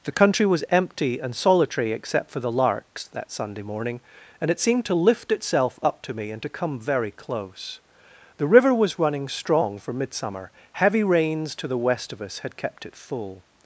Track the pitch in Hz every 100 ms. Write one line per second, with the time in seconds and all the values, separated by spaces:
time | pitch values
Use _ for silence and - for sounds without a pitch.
0 | - - 202 190 208 170 - 180 185 -
1 | 139 123 131 120 190 185 160 - 113 110
2 | - 151 - 135 120 120 127 104 _ -
3 | - 117 - - 110 104 104 107 117 123
4 | _ - - - 160 170 226 247 226 175
5 | 185 226 - 220 - 156 127 - 156 -
6 | - 110 107 107 147 - 165 131 113 131
7 | 107 - - 120 95 - - - _ _
8 | _ - - - 147 226 269 240 202 -
9 | 156 143 139 - - 151 110 101 - 123
10 | 135 - 110 98 92 _ _ - 190 220
11 | 202 175 160 156 151 - - 127 120 120
12 | - 104 101 - - - - - - -
13 | - 131 98 95 _ _